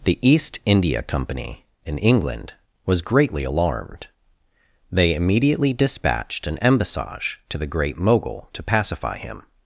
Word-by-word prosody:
The 90 - +1
East 150 +4 +5
India 100 -7 +2
Company, 65 - -7 0.2
in 75 - -6
England, 115 0 +1 0.3
was 90 -2 +2
greatly 125 - +1
alarmed. 75 +3 -4 0.8
They 90 -2 +3
immediately 130 - +1
dispatched 135 +1 0
an 80 - -5
embassage 125 +1 0
to 80 - -6
the 75 - -5
Great 75 0 -4
Mogul 110 +4 0
to - - -10
pacify - - -1
him. - - -13
95 Hz, 130 wpm, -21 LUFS, 80-125 Hz, 0.8 s, East